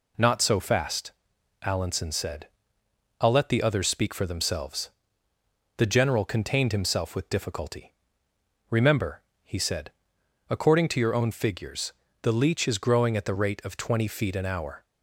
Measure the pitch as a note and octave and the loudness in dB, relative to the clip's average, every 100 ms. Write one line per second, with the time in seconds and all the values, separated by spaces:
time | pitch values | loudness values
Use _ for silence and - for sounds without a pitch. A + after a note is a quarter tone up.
0 | _ - A#2 B2 - G2+ - G2+ D2+ - | _ 2 2 4 2 0 2 0 0 -8
1 | - _ _ _ _ _ G2 F#2+ F2+ - | -10 _ _ _ _ _ -4 -2 -2 -4
2 | D#2+ - E2+ D2+ - _ _ _ _ _ | -6 -6 -6 -10 -16 _ _ _ _ _
3 | _ _ A#2 C3 - A#2 A2 G2+ F2+ - | _ _ 4 4 2 0 2 0 -2 -2
4 | G#2 - F#2 F2 - E2+ C#2 - - _ | -4 -2 -6 -4 -4 -4 -6 -10 -12 _
5 | _ _ _ _ _ _ _ - A2+ B2 | _ _ _ _ _ _ _ -2 2 4
6 | C3+ A#2+ G2 A#2 G#2 C3+ B2+ G#2 F2+ G2 | 4 2 0 -2 0 0 0 0 -2 -2
7 | E2 G2 - G2+ - - D#2 - - _ | -4 -8 -4 -4 -4 -8 -10 -12 -16 _
8 | _ _ _ _ _ _ _ A2+ C3 D3 | _ _ _ _ _ _ _ 4 4 4
9 | E2 - _ _ _ F#2+ - E2+ D2+ _ | 0 -8 _ _ _ -4 -2 -4 -8 _
10 | _ _ _ _ _ A#2+ D3+ E3 E3 C3+ | _ _ _ _ _ 2 4 4 2 0
11 | A2+ A#2 A#2+ - A2+ F2+ C2+ C#2 - _ | 0 2 -2 0 -2 -2 -10 -10 -10 _
12 | _ _ A#2+ A2+ D3 E3+ - G#2 B2 A#2+ | _ _ 0 2 2 2 -2 0 2 4
13 | A#2+ A2 - F#2+ G#2 G2+ G2 - - A2+ | 4 0 -2 0 -2 -2 -10 -10 -2 0
14 | G#2+ - G#2 F#2+ F#2+ F#2 D2+ - _ _ | 0 -2 -2 -2 -2 -4 -6 -12 _ _